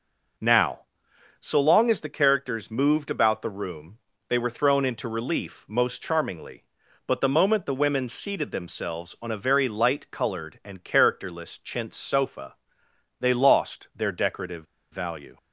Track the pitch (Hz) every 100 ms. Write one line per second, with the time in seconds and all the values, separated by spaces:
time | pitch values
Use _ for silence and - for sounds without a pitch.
0 | _ _ _ _ 113 117 80 64 _ _
1 | _ _ _ _ - 147 143 185 240 208
2 | 151 - 139 139 - 113 - 113 143 151
3 | 135 127 113 107 117 98 95 80 78 107
4 | _ _ _ 123 120 - 143 139 131 120
5 | 113 113 123 160 85 - - 113 123 -
6 | - 160 127 85 71 62 _ _ _ _
7 | - 127 131 143 196 214 175 135 143 143
8 | 127 - 202 196 127 95 87 - 92 82
9 | 87 - 117 107 120 139 131 107 120 143
10 | - - 123 90 78 - 104 92 - 143
11 | 123 - 95 85 85 - - 123 113 -
12 | - 139 131 - 67 _ _ _ _ _
13 | _ _ 123 123 135 107 82 - - 107
14 | 107 87 98 - 90 85 80 _ _ 95
15 | 90 82 69 64 _